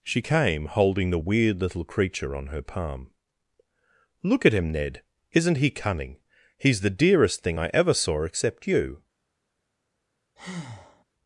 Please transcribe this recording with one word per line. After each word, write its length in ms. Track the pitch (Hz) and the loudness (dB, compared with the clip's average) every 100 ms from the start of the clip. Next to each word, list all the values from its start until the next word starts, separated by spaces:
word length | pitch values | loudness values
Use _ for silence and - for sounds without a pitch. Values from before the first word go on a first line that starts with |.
She 180 | - 123 | -4 -4
came, 440 | - 160 120 76 | 0 2 2 0
holding 440 | 76 - 98 98 90 | -2 2 4 4 2
the 100 | 87 | 0
weird 440 | 80 110 110 92 | 2 2 2 0
little 240 | 92 90 | -4 -4
creature 500 | 82 - 95 - 67 | -4 0 0 -2 -6
on 120 | 69 69 | -8 -8
her 140 | 73 | -10
palm. 500 | - 95 82 65 65 _ _ _ _ _ _ _ _ _ _ _ | -8 -8 -6 -8 -14 _ _ _ _ _ _ _ _ _ _ _
"Look 220 | 180 254 | -2 4
at 80 | 160 | 4
him, 180 | 107 80 | 2 0
Ned! 320 | 78 71 67 _ _ _ | -2 -4 -8 _ _ _
Isn't 240 | 165 170 143 | 0 2 0
he 140 | 143 | 0
cunning? 480 | - 104 85 65 - _ _ _ _ | -2 -4 -4 -8 -14 _ _ _ _
He's 240 | 139 110 | 0 2
the 80 | 101 | -2
dearest 540 | 95 170 190 101 - | 2 4 6 4 2
thing 160 | 92 80 | -4 -2
I 140 | 85 | 0
ever 220 | 151 180 | 2 2
saw 300 | 135 - 76 | 0 0 -2
except 420 | 90 - 117 - - | -4 -2 -4 -4 -2
you." 360 | 160 67 64 _ _ _ _ _ _ _ _ _ _ _ _ _ _ - 180 131 104 - _ _ _ | -2 -2 -10 _ _ _ _ _ _ _ _ _ _ _ _ _ _ -14 -12 -12 -16 -20 _ _ _